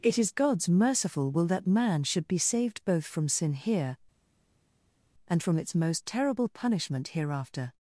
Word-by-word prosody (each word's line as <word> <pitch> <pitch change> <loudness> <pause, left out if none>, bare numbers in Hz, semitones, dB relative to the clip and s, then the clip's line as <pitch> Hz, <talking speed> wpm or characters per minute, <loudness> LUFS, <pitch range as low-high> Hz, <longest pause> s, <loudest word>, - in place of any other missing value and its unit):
It 230 0 +3
is 225 -5 +3
God's 280 -12 +1
merciful 185 - +3
will 165 +4 +1
that 185 +2 -1
man 195 -6 +3
should 155 +4 -1
be 180 -2 0
saved 235 +5 +1
both 170 -5 +1
from 155 -3 -3
sin 150 +2 +1
here, 140 - -2 1.3
and 170 -1 +2
from 165 0 +1
its 160 - -6
most 165 -1 0
terrible 250 0 0
punishment 170 - -3
hereafter." 140 -5 -5
175 Hz, 160 wpm, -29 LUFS, 150-225 Hz, 1.3 s, It